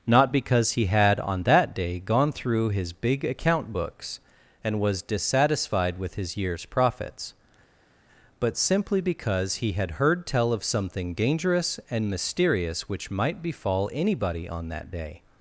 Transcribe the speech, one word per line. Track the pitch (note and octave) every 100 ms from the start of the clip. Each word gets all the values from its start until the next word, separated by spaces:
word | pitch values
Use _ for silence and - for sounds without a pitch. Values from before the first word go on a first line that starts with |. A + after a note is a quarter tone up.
| -
Not | A#2+ C3
because | C3+ - B2 A2+
he | - G2
had | G#2+ G2+ G2+
on | - F#2
that | F2+ D#3+ D3+
day | - F2 F2+
gone | F#2 A2+ D3
through | - B2 A2+ A2+
his | G2+ F2
big | F2 A#2 C#3
account | C#3+ B2 E3 E3 G#2+
books | A2 F2 - - - _ _ _ _
and | A2 G#2+
was | G#2 F#2+
dissatisfied | - G#2 - C3 D3 D3+ - G2 F2+ F2+
with | F#2 -
his | F2+ -
year's | F#2 E2+ -
profits, | - B2+ - - - - _ _ _ _ _ _ _ _ _ _ _
but | A#2 -
simply | - G3 G3+ G3
because | F3+ E3 - F#2+ F#2+ -
he | A2+
had | F#2+ F#2
heard | D#2 C#3+ F3 -
tell | C3 A#2
of | A2+
something | - A2+ F#2+ G2 F2+
dangerous | F2 A2+ D#3+ F3+ F3 E3 - -
and | A#2 G#2+
mysterious | F#2+ - - F3 G#2+ E2+ E2 -
which | F#2+ -
might | G2 B2 -
befall | E3 - G2 F#2+ G2+
anybody | C#3+ G3 E3 F#2+ E2+ E2+
on | E2 E2
that | D#2 -
day. | E2+ D#2 D#2+ _ _